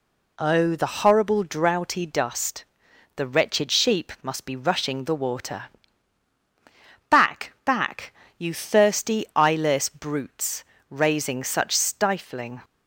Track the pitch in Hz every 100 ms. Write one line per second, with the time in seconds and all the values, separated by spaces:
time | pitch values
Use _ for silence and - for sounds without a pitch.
0 | _ _ _ - 151 165 170 160 - -
1 | 208 214 208 214 175 156 170 175 175 185
2 | 170 147 123 - - - - _ _ _
3 | _ - 131 139 - - 147 - 254 190
4 | - - 131 - - 131 135 185 - 135
5 | 131 156 131 127 - 101 - _ _ _
6 | _ _ _ _ _ _ _ _ - -
7 | _ 285 - - - _ - 247 - -
8 | - _ - _ 170 165 - 214 208 202
9 | - 220 - - 151 160 156 139 - -
10 | 151 147 123 - - - - _ _ 139
11 | 156 151 143 127 131 - - - - -
12 | 202 190 - 127 120 123 - _